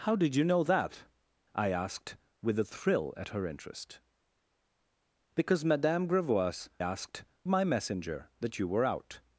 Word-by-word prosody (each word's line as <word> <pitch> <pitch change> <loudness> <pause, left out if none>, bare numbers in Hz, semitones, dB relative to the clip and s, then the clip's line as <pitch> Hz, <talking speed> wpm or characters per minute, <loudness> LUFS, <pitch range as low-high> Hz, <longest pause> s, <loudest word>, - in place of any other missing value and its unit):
"How 220 +1 +4
did 165 -10 +2
you 145 - +6
know 175 +1 +4
that?" 185 +4 +1 0.5
I 100 -1 +1
asked, 95 0 -4 0.2
with 110 0 0
a 110 - +2
thrill - - 0
at - - -8
her 100 -2 -3
interest. 75 -5 -10 1.4
"Because 165 0 +3
Madame 160 +3 +3
Gravois 155 - +1
asked - - -5 0.2
my 190 0 +4
messenger 100 - -2
that 115 -1 -4
you 95 -4 -1
were - - +2
out." - - -3
150 Hz, 145 wpm, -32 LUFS, -, 1.4 s, you